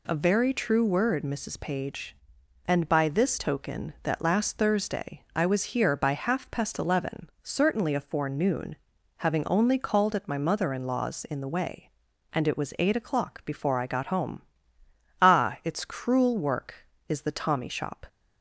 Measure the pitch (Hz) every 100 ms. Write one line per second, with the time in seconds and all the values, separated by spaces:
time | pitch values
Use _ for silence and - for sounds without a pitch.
0 | - 156 175 208 262 262 - 220 226 180
1 | 226 156 143 143 - - - 135 139 -
2 | - - _ - _ _ - 180 160 160
3 | 156 160 269 - - 139 - 123 - -
4 | - 110 165 190 - - 214 208 - -
5 | - - _ - 175 196 - 240 190 139
6 | 139 143 - 262 - - 214 - 165 180
7 | 165 - - _ - - 302 - 160 143
8 | - 147 139 139 190 156 - 151 _ _
9 | _ _ 165 156 143 190 240 262 - 202
10 | 208 208 - 143 147 208 160 131 127 123
11 | 120 - - 143 135 170 175 - _ _
12 | _ _ _ 160 151 143 143 - 180 226
13 | - 254 - - - 147 143 127 127 127
14 | 135 185 123 110 _ _ _ _ - _
15 | _ _ 185 170 117 123 165 - - -
16 | - 262 247 233 147 127 - - _ _
17 | _ 147 151 - - 139 - - 50 -
18 | - _ _ _